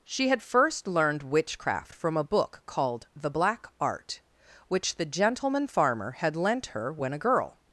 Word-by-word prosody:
She 265 -1 0
had 265 -4 +3
first 260 +3 +3
learned 155 -5 +2
witchcraft 155 +4 -1
from 165 -2 -2
a 155 - +2
book 155 +8 0
called 120 -3 -2
The 150 0 -4
Black 180 +10 0
Art, 485 0 -3 0.5
which 185 0 0
the 170 - -2
gentleman 245 - +1
farmer 125 - +1
had 160 +3 -1
lent 215 +9 +1
her - - -6
when 135 -4 -4
a 145 - -5
girl. - - +1
170 Hz, 170 wpm, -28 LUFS, 150-240 Hz, 0.5 s, had